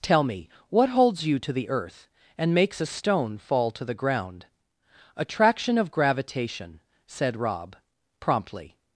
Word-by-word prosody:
Tell 160 -5 +5
me, 95 - -6 0.2
what 240 +7 +5
holds 245 -10 +4
you 145 -2 +3
to 135 +3 -5
the 130 -4 -4
Earth, - - -5 0.3
and 165 +1 +1
makes 190 +1 +3
a 160 - -1
stone 150 - -1
fall 120 +1 0
to 115 +4 -10
the 125 - -4
ground?" 120 -10 -3 0.7
"Attraction 230 +2 +3
of 215 -8 +1
gravitation," 130 - -2 0.2
said 125 -4 -3
Rob, 95 -6 -5 0.4
promptly. - - -3
135 Hz, 145 wpm, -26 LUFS, 115-180 Hz, 0.7 s, Tell